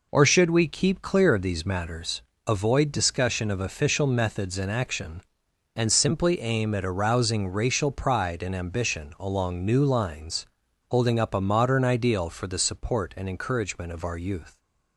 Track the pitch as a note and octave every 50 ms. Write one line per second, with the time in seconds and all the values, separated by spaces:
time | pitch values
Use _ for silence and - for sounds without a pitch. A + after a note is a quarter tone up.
0 | _ _ - C#3 D3 C#3 - F3+ F3+ E3 E3 E3+ E3+ D3 - - - F#3+ F#3+ -
1 | - - - G3 F#3+ F3 A#2+ G2 F2+ F#2 F2 D#2+ E2 G2 F#2+ F2+ E2+ E2 E2 E2
2 | E2 - - - - _ _ _ _ - A2+ F#2+ G#2 A2 B2+ C#3 D#3 D3 C#3+ -
3 | - - - - B2+ A#2 - - A2+ G#2 G2+ F#2 F#2+ F#2 - - D3 - - -
4 | D3+ C#3 B2+ A#2+ A2+ G#2 - - G2+ F#2+ F2+ G2 F#2+ G2 G#2 A#2+ C3 - - -
5 | F2 D#2+ D#2+ F2+ - _ _ _ _ _ _ _ _ _ _ A2+ A2+ A2 - -
6 | - - D#3+ - E3+ F3 F3 - A#2 A2+ A2+ A2 A2 G#2+ G#2 G2 F#2 F#2 F2+ F#2+
7 | G#2 G#2+ A#2+ B2 A#2+ G#2+ A#2 G#2+ G2 F#2 F2+ G#2 A2+ C3 - - D#3 C#3+ C#3 -
8 | - C#3+ B2+ A2 F#2 F2 E2+ F2 F2+ F#2+ F#2+ F2+ F2+ F2 F#2 A#2 A#2 - - D#2+
9 | D2+ D2 D2+ _ F#2 G2 G2 G2 F#2 F2+ F2+ F2 F#2 G#2 A#2+ C3+ D3 C#3 C3 A#2+
10 | G#2+ E2+ D2 D2 D2+ E2 - - - _ _ _ _ _ _ _ _ _ - B2
11 | B2 A#2+ A#2 A#2 A2 - - G2 F#2+ G2 G#2 A2+ A#2+ B2+ C3 C3+ B2+ B2 B2+ A#2
12 | A#2 B2 A2+ F#2+ E2+ E2 - - - F#2+ F#2+ F2 - - G#2 - - - C3 A2+
13 | F2+ - - G2 F#2+ F#2+ F#2 - - - C3 A#2+ G#2 F#2 - - F#2 E2+ F2+ E2+
14 | F2+ E2+ E2+ E2+ F2 G2 G2+ E2 D2 - _ _ _ _ _ _ _ _ _